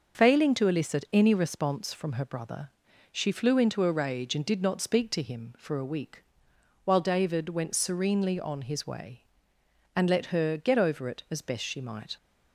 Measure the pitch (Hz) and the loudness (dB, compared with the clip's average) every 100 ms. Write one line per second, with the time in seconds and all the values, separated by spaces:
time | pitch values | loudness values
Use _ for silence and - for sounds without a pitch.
0 | _ - 233 285 302 247 202 175 156 147 | _ 4 6 6 4 4 2 2 0 -4
1 | - 208 214 202 170 - 147 139 - - | 2 4 6 4 0 -2 -2 -2 -8 -8
2 | 160 117 135 127 113 117 143 _ _ _ | -6 -6 -6 -8 -10 -12 -12 _ _ _
3 | _ - 202 185 233 262 233 208 180 156 | _ -4 -2 2 2 4 4 2 0 2
4 | 139 127 123 147 151 208 190 - - 226 | -2 -4 -4 -4 0 0 0 -2 0 0
5 | 226 - 127 120 113 - - 143 135 156 | 0 -6 -6 -8 -10 -16 -6 -6 -4 -6
6 | 127 - _ _ _ _ _ _ - 185 | -8 -16 _ _ _ _ _ _ 2 2
7 | 180 180 190 165 160 170 165 - - 180 | 4 0 0 -2 -2 -4 -2 -2 -2 -2
8 | 196 202 190 185 - 143 117 147 - 120 | 0 0 0 -2 -4 -8 -6 -8 -6 -10
9 | 98 120 _ _ _ _ _ _ _ 185 | -12 -18 _ _ _ _ _ _ _ 0
10 | 180 180 - 175 156 156 - 247 175 147 | 2 0 0 -2 0 0 2 4 2 0
11 | 127 - _ 151 - 117 - 143 123 110 | -8 -10 _ -8 -6 -6 -6 -8 -8 -10
12 | - - _ _ _ | -12 -18 _ _ _